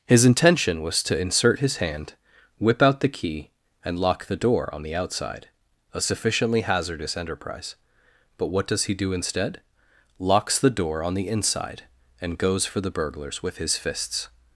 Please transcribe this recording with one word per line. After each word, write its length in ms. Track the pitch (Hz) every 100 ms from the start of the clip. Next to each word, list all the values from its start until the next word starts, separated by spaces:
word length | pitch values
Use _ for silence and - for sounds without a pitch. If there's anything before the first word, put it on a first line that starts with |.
| -
His 180 | 120
intention 560 | 123 123 170 175 - 80
was 220 | 80 -
to 140 | - 82
insert 420 | 90 - 120 -
his 180 | 139 -
hand, 380 | 87 76 76 - _ _ _ _
whip 220 | 107 113
out 180 | 139 139
the 80 | -
key, 440 | - 87 76 - _ _ _
and 140 | 90 87
lock 260 | 92 90
the 100 | -
door 380 | 92 117 110 71
on 80 | 76
the 120 | 78
outside, 520 | 82 92 - - - - _ _ _ _
a 80 | -
sufficiently 600 | - - 113 - 117 113
hazardous 540 | 107 92 85 78 78
enterprise; 600 | 87 82 73 - - - - _ _ _ _ _ -
but 100 | 80
what 200 | 92 98
does 180 | 107
he 80 | -
do 200 | 98 95
instead? 480 | 92 - 90 113 185 _ _ _ _ _ _
Locks 400 | 92 98 - -
the 100 | 135
door 340 | 110 82 78
on 100 | 85
the 140 | 92 92
inside, 560 | 110 - - - - - _ _ _
and 180 | 87 82
goes 280 | 92 95
for 160 | - 107
the 100 | 95
burglars 500 | 85 76 71 71 -
with 160 | 92 -
his 200 | 80 -
fists! 520 | 78 - - - - _ _